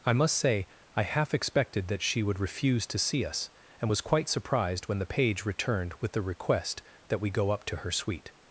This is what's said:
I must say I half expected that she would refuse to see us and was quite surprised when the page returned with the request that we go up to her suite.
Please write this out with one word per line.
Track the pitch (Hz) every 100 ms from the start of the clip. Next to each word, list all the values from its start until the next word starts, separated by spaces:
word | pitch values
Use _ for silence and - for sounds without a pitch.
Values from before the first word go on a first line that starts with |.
I | -
must | 120 156
say | - 143 104 92 - -
I | -
half | 104 151 151
expected | 139 - 139 123 107 92
that | 101
she | - 117
would | 101 92
refuse | 98 - 135 120 -
to | 107
see | - 147
us | 82 - - - - -
and | 113
was | 107
quite | - 156 151
surprised | 131 - 123 92 92 -
when | 101
the |
page | 92 - 123 98
returned | 107 - - 104 87 -
with | 110
the | 113
request | 95 90 - 107 - - - - -
that | 101
we | 104
go | 98 101
up | 104
to | - -
her | 92
suite. | - - 82 - - -